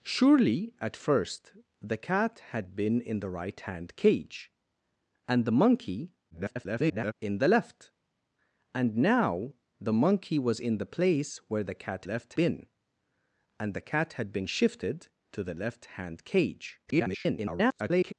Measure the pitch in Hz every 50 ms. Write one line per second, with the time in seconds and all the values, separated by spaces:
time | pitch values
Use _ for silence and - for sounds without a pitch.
0 | _ - - - 247 269 302 277 226 123 107 147 214 226 _ _ 110 107 - -
1 | - - 143 113 87 - - - _ - _ - _ _ _ _ - 107 113 -
2 | - - 180 196 220 226 - - - - - 113 98 92 92 98 101 107 113 120
3 | 120 - 113 104 101 95 90 85 87 98 - - - - 92 85 87 - - -
4 | - 214 196 98 - - - - - _ _ _ _ _ _ _ _ _ _ _
5 | _ _ _ _ _ - 123 123 113 117 110 127 185 254 247 - - - 92 107
6 | 156 180 _ _ _ _ 82 82 92 - _ 123 - 90 107 120 147 160 - 104
7 | 123 107 113 _ 113 101 101 98 127 156 220 233 - - - _ - _ _ _
8 | _ _ _ _ _ _ _ _ _ _ _ _ _ _ - 127 127 117 107 113
9 | 135 190 247 254 196 113 85 87 110 143 - _ _ _ _ _ 101 110 110 113
10 | 135 180 208 185 - - 165 147 127 120 110 - - 120 113 98 101 - - -
11 | 180 185 170 139 147 - - - _ _ 110 107 101 90 92 _ - - 95 92
12 | - 87 107 120 - _ - - 170 156 87 62 - _ _ _ _ _ _ _
13 | _ _ _ _ _ _ _ _ _ _ _ _ 107 104 95 95 - - - 151
14 | 160 - - - 117 101 101 101 95 - - - 233 226 - - - 95 139 170
15 | - _ _ _ _ _ - - 95 90 82 85 98 117 - _ - - - -
16 | 92 87 82 - _ - - 190 156 95 71 - - - - _ _ - - 165
17 | - - 185 - - 170 123 - 104 - - - 202 254 - _ - 202 175 180
18 | 180 - -